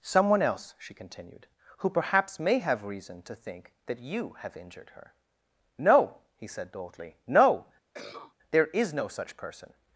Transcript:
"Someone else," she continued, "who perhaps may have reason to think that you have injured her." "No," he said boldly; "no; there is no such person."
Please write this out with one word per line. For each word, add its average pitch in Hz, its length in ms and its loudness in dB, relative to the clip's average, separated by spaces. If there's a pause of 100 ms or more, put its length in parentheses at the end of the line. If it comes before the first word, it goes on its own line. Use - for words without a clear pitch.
"Someone 202 380 4
else," 123 380 -2
she - 160 -16
continued, 90 500 -16 (320)
"who 190 120 0
perhaps 190 500 2
may 185 180 2
have 139 260 0
reason 98 380 -10
to 110 140 -12
think 90 360 -14 (140)
that 123 140 -6
you 156 400 -8
have - 180 -10
injured 90 380 -16
her." - 180 -20 (640)
"No," 190 440 4 (160)
he 110 100 -14
said 92 240 -12
boldly; 87 460 -12 (100)
"no; 170 400 4 (840)
there 156 160 4
is 190 260 -2
no 117 140 -4
such - 280 -10
person." - 380 -14 (220)